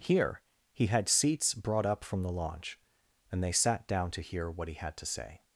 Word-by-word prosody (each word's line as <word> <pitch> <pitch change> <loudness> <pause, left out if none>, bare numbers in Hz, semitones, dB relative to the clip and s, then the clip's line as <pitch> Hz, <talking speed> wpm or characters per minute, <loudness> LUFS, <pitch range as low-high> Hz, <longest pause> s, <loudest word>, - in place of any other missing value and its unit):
Here, - - +2 0.3
he 120 - +2
had 110 -2 +2
seats 150 0 +5
brought 110 -2 -1
up 105 +1 0
from 95 -3 -4
the 90 - -3
launch, 85 0 -6 0.5
and 90 0 -2
they 90 - -1
sat 115 +5 +4
down 90 -3 -1
to - - -6
hear 85 -2 -6
what 85 0 -7
he 80 - -8
had - - -9
to - - -11
say. - - -6
95 Hz, 215 wpm, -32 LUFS, 85-110 Hz, 0.5 s, seats